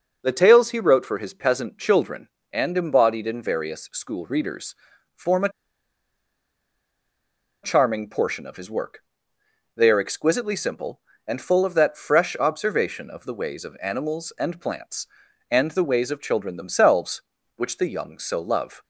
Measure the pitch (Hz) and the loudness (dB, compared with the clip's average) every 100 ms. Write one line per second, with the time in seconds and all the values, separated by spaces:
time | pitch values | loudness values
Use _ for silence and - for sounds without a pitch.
0 | _ _ 131 127 190 240 233 233 180 131 | _ _ -4 4 8 8 6 0 4 4
1 | - 104 101 - 135 127 120 _ - 196 | 2 -6 -6 -2 0 0 -4 _ 2 2
2 | 113 76 - _ _ - 139 180 170 131 | 2 -10 -16 _ _ -4 -2 -2 2 4
3 | 113 113 110 117 101 82 78 78 - - | 4 2 -4 -4 -4 -4 -4 -8 -12 -14
4 | - 98 82 147 101 62 - - _ _ | -8 -8 -4 -4 -4 -8 -14 -18 _ _
5 | _ _ 170 185 196 _ _ _ _ _ | _ _ -2 0 0 _ _ _ _ _
6 | _ _ _ _ _ _ _ _ _ _ | _ _ _ _ _ _ _ _ _ _
7 | _ _ _ _ _ _ - 156 123 110 | _ _ _ _ _ _ 0 2 2 0
8 | 104 - 98 - 67 - 92 110 - - | -6 -2 -2 -2 -12 -14 -8 -8 -8 -14
9 | _ _ _ _ _ _ _ - 113 107 | _ _ _ _ _ _ _ 4 4 4
10 | 98 - 156 202 208 196 104 82 78 120 | 0 -2 0 0 -4 -4 -6 -6 -10 -12
11 | _ _ - 120 - 180 185 170 147 - | _ _ -10 -10 0 0 2 2 2 0
12 | - 151 180 - 147 156 214 156 95 - | 2 2 2 -2 -2 -2 -4 -2 -2 -6
13 | 73 - 127 110 80 71 85 64 95 110 | -14 -12 -10 -6 -6 -6 -12 -8 -6 -4
14 | 151 160 165 - 143 175 120 82 - - | -6 -8 -10 -6 -8 -6 -8 -8 -10 -14
15 | - _ _ _ _ 123 151 185 160 120 | -14 _ _ _ _ 0 2 -2 0 0
16 | 123 147 - 113 98 87 90 - 202 92 | -2 -6 -2 -2 -2 -10 -6 4 4 4
17 | 82 - _ _ _ - 120 - 180 90 | -2 -12 _ _ _ -8 -8 -4 -4 -4
18 | 76 80 - 87 90 107 62 - | -8 -12 -6 -6 -2 -4 -4 -12